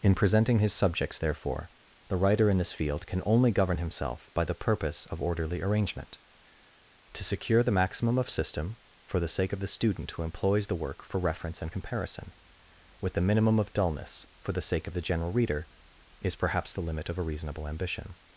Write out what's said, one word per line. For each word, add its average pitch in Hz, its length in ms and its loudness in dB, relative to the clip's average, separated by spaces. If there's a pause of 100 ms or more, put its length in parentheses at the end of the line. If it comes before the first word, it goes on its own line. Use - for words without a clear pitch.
In 98 120 6
presenting 110 440 4
his 104 140 4
subjects, - 460 2
therefore, 76 500 -4 (380)
the 95 100 -2
writer 104 320 4
in 95 80 4
this 90 140 2
field 73 340 -2
can 92 180 -2
only 120 280 4
govern 92 260 2
himself 78 560 -4
by 85 100 0
the 82 120 -2
purpose - 500 -2
of 80 160 -8
orderly 82 400 -2
arrangement. 104 560 -2 (960)
To - 100 -4
secure 113 380 2
the 120 100 2
maximum 107 460 2
of 127 120 -2
system, 82 480 -2 (280)
for - 140 -2
the 85 80 0
sake 92 260 2
of 98 80 -4
the 95 80 -2
student - 440 0
who - 100 -6
employs 98 460 0
the 95 80 -2
work 73 280 -6
for - 160 -4
reference 82 400 -2
and 80 120 -6
comparison, - 600 -6 (680)
with 95 140 -2
the 98 60 2
minimum 110 380 4
of 104 160 -2
dullness, 82 540 -2 (140)
for 101 100 -4
the 90 100 -2
sake - 240 0
of 82 80 -10
the 90 80 -2
general 85 300 -2
reader, 95 340 0 (560)
is 92 140 -2
perhaps - 360 -2
the 92 100 -2
limit 80 280 -4
of 85 80 -4
a 90 40 -4
reasonable 78 440 -6
ambition. 85 480 -6 (220)